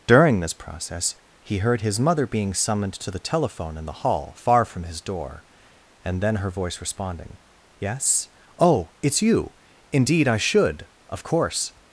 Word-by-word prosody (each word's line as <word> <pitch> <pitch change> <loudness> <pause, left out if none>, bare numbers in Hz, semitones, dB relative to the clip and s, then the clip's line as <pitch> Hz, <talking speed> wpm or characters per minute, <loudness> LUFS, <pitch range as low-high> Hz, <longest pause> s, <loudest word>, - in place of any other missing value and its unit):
During 120 - +8
this 80 -2 -3
process 85 +3 -4 0.3
he 105 -2 -4
heard 120 +3 +1
his 110 0 -1
mother 150 -1 +2
being 105 -4 -2
summoned 100 +1 0
to - - -8
the - - -8
telephone 80 -1 -3
in 80 - -11
the 75 - -12
hall, - - -1
far 120 -1 +4
from 90 -4 -11
his 85 -1 -9
door, 85 -9 -9 0.6
and 90 +1 -4
then 110 +1 +1
her 100 -1 -4
voice 90 -2 -5
responding: 90 -1 -8 0.4
"Yes? - - +2 0.3
Oh, - - +4
it's 145 +5 +3
you! 220 -1 +2 0.4
Indeed 145 +2 +4
I 115 -3 +4
should!... 100 - +2 0.2
Of - - -10
course... - - 0
100 Hz, 165 wpm, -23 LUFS, 90-120 Hz, 0.6 s, During